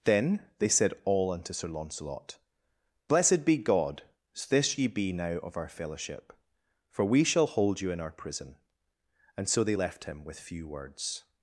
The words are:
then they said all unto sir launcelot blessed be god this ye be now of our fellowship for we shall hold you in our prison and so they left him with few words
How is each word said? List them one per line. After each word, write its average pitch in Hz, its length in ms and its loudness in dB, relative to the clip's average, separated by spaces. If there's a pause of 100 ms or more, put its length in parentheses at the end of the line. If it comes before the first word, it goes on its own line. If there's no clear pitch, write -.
then 120 440 2 (120)
they 107 100 2
said - 240 4 (120)
all 95 240 2
unto 87 240 -6
sir - 140 -8
launcelot 78 720 -10 (680)
blessed 165 380 4
be 156 120 6
god 87 460 0 (460)
this 139 260 2
ye 135 120 0
be 101 260 -2
now 87 260 -4
of - 160 -10
our 80 140 -6
fellowship - 640 -10 (560)
for - 160 0
we 127 180 6
shall 160 220 4
hold 101 360 0
you 95 100 -2
in 85 80 -4
our 80 120 -6
prison 69 460 -12 (800)
and 98 100 -4
so - 160 2
they 107 120 2
left 92 320 -2
him 73 200 -12
with 78 140 -12
few 82 300 -10
words 71 560 -10 (180)